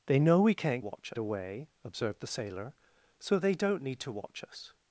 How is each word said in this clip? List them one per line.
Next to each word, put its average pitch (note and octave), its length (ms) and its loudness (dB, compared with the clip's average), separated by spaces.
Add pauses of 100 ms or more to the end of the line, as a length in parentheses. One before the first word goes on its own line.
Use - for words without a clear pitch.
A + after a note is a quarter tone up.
"They C#3 120 6
know E3 220 8
we G#3+ 140 6
can't B2+ 280 -2
watch - 380 -10
away," G#2+ 500 -4 (160)
observed G#2 360 -6
the B2+ 80 -10
sailor, G2+ 460 -8 (460)
"so G3 200 0
they F#3+ 160 2
don't G3+ 260 0
need C3 180 -6
to B2+ 120 -8
watch - 360 -10
us." - 240 -18 (180)